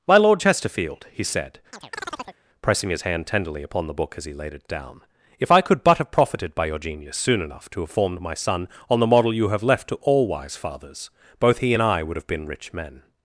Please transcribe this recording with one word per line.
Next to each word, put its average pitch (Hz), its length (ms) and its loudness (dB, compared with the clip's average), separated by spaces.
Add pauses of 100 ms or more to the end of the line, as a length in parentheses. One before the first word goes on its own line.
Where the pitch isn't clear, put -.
'My 185 100 8
Lord 214 240 6
Chesterfield,' 95 720 0
he 101 120 -6
said, 71 360 -6 (1040)
pressing 101 280 0
his 82 120 -2
hand 85 240 -2
tenderly 80 360 -2
upon 82 240 -4
the 76 80 -8
book 76 220 -4
as 73 80 -12
he 76 100 -12
laid 73 200 -10
it 73 140 -20
down, 67 320 -10 (380)
'if - 120 -4
I 190 100 8
could - 220 0
but 170 160 6
have - 140 -6
profited - 420 0
by 82 140 -2
your 78 120 -4
genius 76 380 -10
soon 120 240 2
enough 73 300 -10
to - 100 -8
have 78 100 -8
formed 90 300 0
my 82 140 -6
son 90 340 -4 (200)
on 120 100 4
the 117 80 4
model 117 260 6
you 110 160 2
have 104 140 -2
left 123 260 0
to - 120 -4
all 139 260 2
wise 73 280 -6
fathers, - 540 -12 (300)
both 120 200 4
he 123 140 0
and 113 100 2
I 95 220 2
would 80 140 -6
have - 100 -10
been 78 200 -6
rich - 260 -12
men. 73 300 -12 (200)